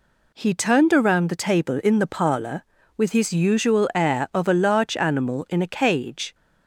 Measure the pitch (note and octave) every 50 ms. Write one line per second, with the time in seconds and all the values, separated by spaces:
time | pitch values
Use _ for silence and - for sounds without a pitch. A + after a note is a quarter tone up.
0 | _ _ _ _ _ _ _ - - G#3+ F#3+ - - G#3 A#3 C4 D#4 D#4+ F4 D4
1 | A3+ G#3 F#3 F3+ F3 E3+ F3 - - F#3+ G3+ E3+ D#3+ - C3 C3+ - G#3 A3 G#3+
2 | G3 - - - F3+ D#3 C#3 A#2+ A2+ A#2 B2+ C#3 _ _ _ _ _ _ _ -
3 | A3 G3+ - A#3 G#3+ - F3+ E3+ E3+ F#3+ G#3+ A3 - A#3+ A3 G#3 G#3 - - F3+
4 | E3+ D3+ C3+ B2 C#3 - - F#3+ F3 G3 F3+ F3 F#3+ G3+ G#3 G#3+ A3 - - -
5 | - D#3+ D3 C3+ C3 B2 B2 C3+ - _ F3+ F3 F#3 F3 - - C4+ A#3+ F3+ C3+
6 | B2 B2+ C#3 - - - _ _ _ _ _ _ _